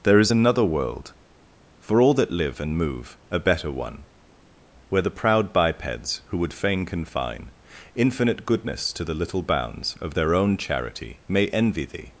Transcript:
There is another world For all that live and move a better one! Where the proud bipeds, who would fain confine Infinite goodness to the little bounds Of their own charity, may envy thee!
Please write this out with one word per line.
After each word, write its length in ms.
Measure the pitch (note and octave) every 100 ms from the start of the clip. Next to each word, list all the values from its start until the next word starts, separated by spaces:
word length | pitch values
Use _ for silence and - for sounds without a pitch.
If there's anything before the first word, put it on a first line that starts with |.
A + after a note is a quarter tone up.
There 160 | - G#2
is 120 | A2
another 340 | A2+ A#2+ B2
world 500 | G2 D2+ B1 A#1 - - _ _ _ _ _ _
For 240 | - A2
all 120 | B2+
that 180 | C3+ -
live 300 | E2+ D2 -
and 160 | D2+ D#2+
move 400 | D#2+ B1 A#1+ - _
a 80 | F2+
better 280 | F2 F2 D#2+
one! 360 | C2 A#1+ - - _ _ _ _ _ _ - -
Where 120 | F#2+
the 100 | F2+
proud 420 | - G2 A2 G2+
bipeds, 680 | F#2 E2 D#2 C2+ A#1 - - -
who 100 | F2
would 160 | E2+
fain 320 | - G2+ F#2+
confine 680 | F2 F2 D#2+ - B1 A1+ - - - - - -
Infinite 480 | B2+ - A#2+ G#2
goodness 480 | - A#2 - - -
to 100 | -
the 100 | D#2+
little 300 | D#2+ E2+ F#2+
bounds 540 | E2+ D2+ A#1 - - -
Of 140 | E2
their 200 | F2 D#2
own 220 | F2 G2+ G2
charity, 600 | - C#2 A#1+ - A1 - -
may 200 | F#2+ G2+
envy 400 | G#2+ A2+ E2 C2+
thee! 260 | - - -